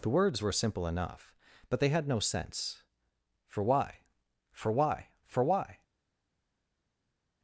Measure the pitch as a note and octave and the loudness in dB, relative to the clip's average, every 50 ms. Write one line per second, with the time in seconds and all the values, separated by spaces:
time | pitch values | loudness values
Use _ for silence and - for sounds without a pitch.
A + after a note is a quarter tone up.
0 | - A2 B2 F3 G3 G3+ C3+ G2+ G#2 G2+ F#2 - - A2 - F#2+ F2 E2 E2+ F2 | 0 2 2 4 4 2 0 0 -2 0 0 0 0 0 0 0 -2 0 0 -2
1 | F2 - - - - - _ _ _ - - - - _ B2+ - C#3+ C#3 D3 E3+ | -2 -4 -6 -14 -20 -20 _ _ _ -20 -20 -20 -4 _ 0 2 2 2 2 0
2 | D3 C#3+ C3 G#2+ - - - F#2 E2 F2 - - - - - - _ _ _ _ | 0 0 -2 0 0 -2 -2 -2 -4 -6 -8 -8 -8 -8 -10 -12 _ _ _ _
3 | _ _ _ _ _ _ _ _ _ _ - G#2 G2+ A2 C3 C#3 A2+ - - - | _ _ _ _ _ _ _ _ _ _ -4 -2 2 2 2 2 0 -2 -8 -20
4 | _ _ _ _ _ _ _ _ _ _ _ - - A2+ A2 B2+ D3+ D3+ A2 - | _ _ _ _ _ _ _ _ _ _ _ -4 -2 0 2 2 2 2 0 -4
5 | - _ _ _ _ _ - B2+ B2 D3+ F#3 G3 - - - _ _ _ _ _ | -6 _ _ _ _ _ 0 2 4 4 2 0 -2 -6 -14 _ _ _ _ _
6 | _ _ _ _ _ _ _ _ _ _ _ _ _ _ _ _ _ _ _ _ | _ _ _ _ _ _ _ _ _ _ _ _ _ _ _ _ _ _ _ _
7 | _ _ _ _ _ _ _ _ | _ _ _ _ _ _ _ _